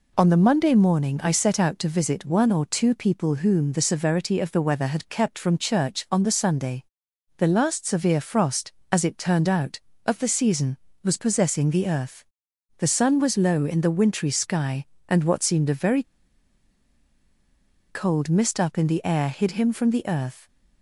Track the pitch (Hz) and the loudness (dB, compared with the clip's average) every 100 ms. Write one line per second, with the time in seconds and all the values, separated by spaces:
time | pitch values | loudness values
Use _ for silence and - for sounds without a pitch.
0 | _ - 180 170 202 294 311 233 190 165 | _ 2 4 6 4 4 4 4 4 2
1 | 143 143 139 165 214 202 170 - 165 170 | -2 -2 -2 0 0 0 -2 -2 -4 -2
2 | 156 - 139 185 240 180 147 - 233 240 | -2 -4 -2 0 2 0 -2 0 0 0
3 | 208 175 160 143 196 185 143 143 - 165 | -2 0 -2 0 0 2 0 -2 -2 0
4 | 156 165 - 190 175 175 151 147 135 156 | 0 -2 -2 -4 -2 -2 -2 -2 -2 -4
5 | - - 220 - 180 170 - 190 131 - | -8 -4 -4 -2 -2 -2 0 -2 -2 -6
6 | - 190 202 - 196 147 131 127 _ _ | -4 -2 0 0 0 -2 -4 -8 _ _
7 | _ _ _ _ 170 190 302 - - 185 | _ _ _ _ 2 2 0 -4 -4 -2
8 | 180 156 - 226 160 - - - _ 185 | 0 0 0 0 0 -2 -10 -20 _ 0
9 | 160 - 180 170 165 185 135 - _ - | 0 -4 0 2 2 0 -2 -8 _ -8
10 | - 233 247 - 247 156 135 135 - - | -4 -2 -2 0 0 0 -2 -4 -16 -6
11 | 196 - 233 208 170 - 147 170 196 151 | -4 -2 -2 0 0 0 0 0 -2 -4
12 | 131 - _ _ _ _ _ _ 170 - | -4 -12 _ _ _ _ _ _ -2 2
13 | 247 285 269 214 180 165 147 165 170 165 | 2 2 0 2 2 2 0 0 0 2
14 | 214 - 151 - - 170 139 135 - - | 0 2 -4 -4 -2 -2 -2 -4 -10 -20
15 | - 180 156 175 - 165 147 139 185 269 | -2 0 2 0 0 0 0 0 0 0
16 | - _ _ _ _ _ _ _ _ _ | -4 _ _ _ _ _ _ _ _ _
17 | _ _ _ _ _ _ _ _ _ - | _ _ _ _ _ _ _ _ _ -4
18 | 185 156 147 170 226 - 165 - 156 160 | 0 0 2 2 0 -2 -2 0 0 0
19 | 185 160 143 139 202 202 233 220 233 233 | 0 -2 -2 -2 -4 0 -2 0 0 0
20 | - 156 127 - - _ _ _ | -2 -4 -4 -10 -20 _ _ _